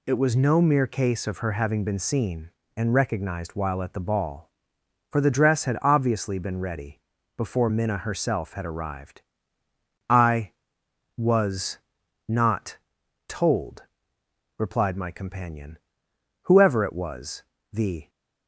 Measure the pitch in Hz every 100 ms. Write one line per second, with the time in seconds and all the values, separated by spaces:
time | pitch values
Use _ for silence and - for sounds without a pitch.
0 | - 123 131 120 143 160 170 143 127 -
1 | 123 117 - 92 113 101 110 107 101 98
2 | - 143 107 82 80 _ _ - 117 123
3 | 135 104 95 87 87 98 98 92 90 98
4 | 90 104 80 71 - _ _ _ _ _
5 | _ 143 143 131 151 156 - 117 139 147
6 | 127 107 - 95 95 92 92 82 71 -
7 | _ _ _ - 113 127 117 110 113 101
8 | 110 98 - 98 80 - 85 80 78 69
9 | 69 - _ _ _ _ _ _ _ _
10 | - 123 120 117 107 _ _ _ _ _
11 | _ - 117 113 104 95 - - _ _
12 | _ _ - 117 117 104 - - _ _
13 | _ _ - - 170 110 65 - - _
14 | _ _ _ _ _ - 107 120 101 95
15 | 90 - 95 95 87 76 73 80 _ _
16 | _ _ _ _ - 190 190 120 98 87
17 | 85 64 60 - _ _ _ 107 104 85
18 | - _ _ _